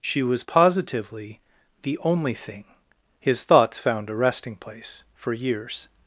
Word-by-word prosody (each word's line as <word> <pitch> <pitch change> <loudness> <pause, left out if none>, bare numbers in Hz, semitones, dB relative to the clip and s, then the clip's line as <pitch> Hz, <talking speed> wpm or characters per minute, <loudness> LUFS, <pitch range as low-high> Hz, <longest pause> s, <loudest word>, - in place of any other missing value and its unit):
She 140 - -1
was 125 -1 -1
positively 115 - +1 0.4
the 140 -1 -4
only 165 -7 0
thing, 105 -2 -13 0.5
his - - 0
thoughts - - +5
found 110 -2 -2
a - - -6
resting 125 0 0
place, 95 - -12
for 120 - -5
years. 120 -1 -5
120 Hz, 140 wpm, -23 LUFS, 110-135 Hz, 0.5 s, thoughts